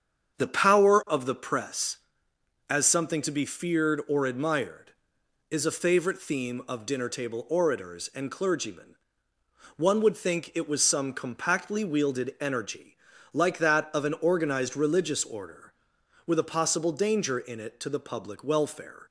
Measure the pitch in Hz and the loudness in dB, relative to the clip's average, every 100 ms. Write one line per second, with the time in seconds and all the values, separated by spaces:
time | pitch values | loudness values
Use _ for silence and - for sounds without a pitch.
0 | _ _ _ _ 123 - 196 208 202 208 | _ _ _ _ -4 4 6 8 8 6
1 | - 147 127 123 - 135 104 - - - | 4 -2 0 -6 -4 -4 -4 -6 -6 -6
2 | _ _ _ _ _ _ - 143 139 170 | _ _ _ _ _ _ -4 2 4 2
3 | 165 160 151 143 139 - 175 165 156 147 | 2 -2 -2 -4 -4 -4 -2 2 2 0
4 | - 143 131 123 156 151 95 - - _ | 0 0 0 0 0 0 -2 -10 -20 _
5 | _ _ _ _ _ 156 156 - 175 180 | _ _ _ _ _ -2 -2 0 2 2
6 | 165 - - 143 123 123 - 123 104 135 | 2 -6 -4 -4 -4 -8 -8 -10 -4 -4
7 | 123 - 120 113 - 165 165 113 90 87 | -4 -4 -6 -6 -2 2 2 0 -6 -12
8 | - 131 135 - 190 160 110 85 - _ | -12 -8 -8 -4 -2 0 -4 -10 -20 _
9 | _ _ _ _ _ _ - - 170 214 | _ _ _ _ _ _ -20 0 2 6
10 | 214 208 185 170 - 165 151 147 - 151 | 4 2 -2 -2 -4 -6 -2 2 2 2
11 | 135 127 131 117 - 185 - 214 202 147 | -2 -6 -10 -4 0 0 0 -4 0 0
12 | 143 127 127 - 143 127 101 - - _ | 0 0 -6 -4 -4 -4 -6 -12 -16 _
13 | _ - - 135 175 180 160 156 151 151 | _ -20 -6 2 2 4 4 4 2 -2
14 | 147 151 165 180 156 135 123 135 147 175 | -2 2 2 2 0 0 -2 0 2 2
15 | 156 139 - 107 90 78 - _ _ _ | 0 -4 -4 -8 -12 -16 -20 _ _ _
16 | _ _ - 160 - 160 160 175 165 147 | _ _ 0 0 2 0 2 2 0 0
17 | 208 220 135 123 - 113 110 _ 147 139 | 0 2 0 -4 -4 -10 -10 _ -6 -6
18 | - 117 95 101 131 151 147 - - - | -6 -8 -8 -10 0 0 0 -4 -16 -18
19 | - | -20